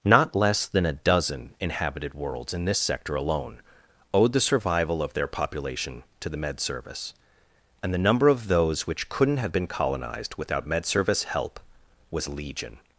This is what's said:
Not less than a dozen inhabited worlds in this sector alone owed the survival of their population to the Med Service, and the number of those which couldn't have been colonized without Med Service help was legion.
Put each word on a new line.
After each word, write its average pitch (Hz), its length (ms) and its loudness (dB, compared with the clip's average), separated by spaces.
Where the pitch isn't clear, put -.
Not 123 320 6
less 202 300 4
than 92 200 2
a 78 80 0
dozen 73 580 0
inhabited 73 540 -4
worlds 67 380 -8
in 90 120 -4
this 98 140 0
sector - 360 -4
alone 73 460 -2
owed 113 200 6
the 135 60 2
survival 85 640 0
of 73 100 -4
their 73 140 -2
population 69 760 -6
to - 80 -10
the 76 100 -6
Med 73 220 -6
Service, - 540 -8
and 95 100 0
the 90 40 2
number 113 300 4
of 123 200 4
those 82 400 2
which - 220 -6
couldn't 139 280 2
have 107 140 -4
been 90 160 0
colonized 64 680 -4
without 69 320 -4
Med 82 200 -2
Service 98 380 2
help - 360 -4
was 78 180 -4
legion. 67 520 -8